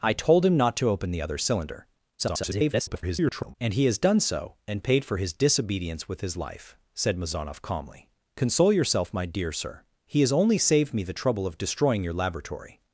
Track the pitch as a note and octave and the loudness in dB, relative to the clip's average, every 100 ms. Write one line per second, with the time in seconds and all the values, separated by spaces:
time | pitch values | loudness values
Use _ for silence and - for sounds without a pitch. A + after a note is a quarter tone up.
0 | A2+ G#2+ - F3 F#3 E3 A#2+ - B2 G2 | 0 0 4 6 6 4 4 2 0 0
1 | F#2 F2 D#2 D2 - A2 D2+ - - _ | -2 -2 -4 -2 0 -2 -2 -10 -16 _
2 | _ _ - F2 - G2 D3+ - - - | _ _ -4 -2 -2 0 2 0 -2 -4
3 | F2+ F2+ D#3 - - - A#2 G2 C3+ G2+ | -4 0 0 0 -8 -4 -2 2 2 2
4 | F#3 G#3+ - D#2 D#2 - - G2+ B2 C3+ | 4 4 2 -4 -6 -12 -8 -6 2 2
5 | - F#2+ F#2 - C#3+ C#3+ G#2 G2 E2+ D#2 | 2 -2 -2 0 0 2 -2 -4 -4 -8
6 | - F#2 F#2+ E2+ C#2 - - - _ - | -8 -6 -6 -6 -8 -10 -18 -20 _ -4
7 | A2+ F2+ E2 E2 D2+ C#2+ - E2+ C#2+ - | -2 0 -4 -4 -6 -10 -6 -6 -6 -18
8 | _ _ _ - B2+ - F#3 G3+ C#3 - | _ _ _ -4 -2 4 4 4 2 0
9 | F2+ F#2+ F2+ F#2+ E2+ D#2 - - _ _ | 0 -4 -4 -4 -4 -4 -10 -12 _ _
10 | _ D3 C3+ C#3 G#3+ G#3 - D3+ D3 A2+ | _ 2 2 4 2 2 4 2 2 -2
11 | F2+ F2+ C3 G#2+ F#2 E2 F#2+ - C#3+ A2 | -4 -2 -2 0 -4 -4 -6 0 2 2
12 | F2 F2 F2+ E2 - D2+ - - _ | 0 0 -2 -4 -10 -12 -12 -20 _